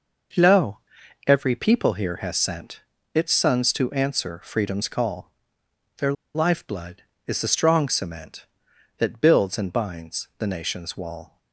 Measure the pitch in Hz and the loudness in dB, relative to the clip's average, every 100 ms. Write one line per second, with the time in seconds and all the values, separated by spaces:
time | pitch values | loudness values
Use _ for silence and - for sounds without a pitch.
0 | _ _ _ - 180 196 117 104 _ - | _ _ _ 4 6 6 2 -6 _ -20
1 | - _ - 139 131 120 - 233 131 95 | -20 _ 2 4 4 0 2 4 2 0
2 | 92 87 92 - - 85 78 - _ _ | -2 -2 -4 -4 -4 -6 -12 -20 _ _
3 | _ 160 165 - 156 123 123 - 127 139 | _ -2 0 0 2 2 0 0 -2 0
4 | 135 - 90 85 - 113 101 98 - - | -2 -2 -6 -10 -6 -2 -2 -2 -4 -2
5 | 117 90 - _ _ _ _ _ _ - | -2 -4 -14 _ _ _ _ _ _ -4
6 | 139 139 _ 156 170 170 - 95 85 90 | -2 -2 _ 0 0 0 -4 -8 -8 -16
7 | _ _ - 113 113 - 160 165 139 - | _ _ -6 -4 -2 2 4 4 0 -2
8 | 87 82 80 - _ _ _ _ _ _ | -4 -8 -14 -20 _ _ _ _ _ _
9 | 117 113 160 143 98 - 95 120 104 85 | -2 4 4 6 2 -2 -2 -2 -4 -8
10 | 82 - - _ 104 87 82 90 85 - | -10 -12 -14 _ -4 -4 -6 -8 -10 -10
11 | 85 82 82 _ _ | -8 -10 -14 _ _